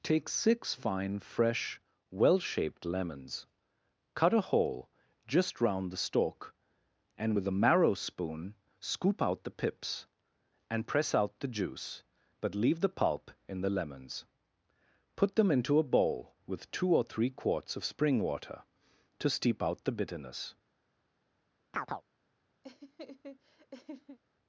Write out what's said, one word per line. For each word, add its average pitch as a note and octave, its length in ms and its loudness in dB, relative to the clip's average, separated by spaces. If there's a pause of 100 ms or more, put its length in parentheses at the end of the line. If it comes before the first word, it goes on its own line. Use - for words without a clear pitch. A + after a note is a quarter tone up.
Take D#3+ 260 0
six - 440 0
fine, G2 460 -2
fresh, - 600 0 (300)
well B2+ 300 4
shaped E2 460 -4
lemons, E2 600 -4 (720)
cut F3 180 4
a A3+ 80 4
hole D2+ 480 0 (380)
just D3+ 340 0
round F#2+ 300 0
the F#2 60 -8
stalk, - 580 -2 (640)
and A2 180 0
with G2 140 0
a F#2+ 100 0
marrow C3+ 360 4
spoon E2+ 600 -6 (240)
scoop - 420 -2
out F#2+ 220 0
the - 80 -8
pips, - 560 -6 (640)
and A2+ 160 -2
press D3 300 0
out G#2 240 2
the C3+ 80 -4
juice, G2 560 -6 (360)
but F#2+ 140 -2
leave C3 260 2
the F#3 140 0
pulp D#2 380 0 (160)
in F#2+ 140 -6
the G2 120 2
lemons. C#2 520 -6 (920)
Put - 180 2
them G3+ 160 4
into C#3+ 300 4
a C#3+ 100 0
bowl E2+ 460 2 (100)
with - 240 -6
two F3+ 240 0
or C3+ 80 6
three A#2 300 -2
quarts F2 440 -4
of G2+ 80 -8
spring C#3 380 0
water, - 400 -4 (560)
to D3 120 -2
steep A#2 340 -2
out E2+ 200 -4
the C3 80 0
bitterness. E2+ 640 -8 (4000)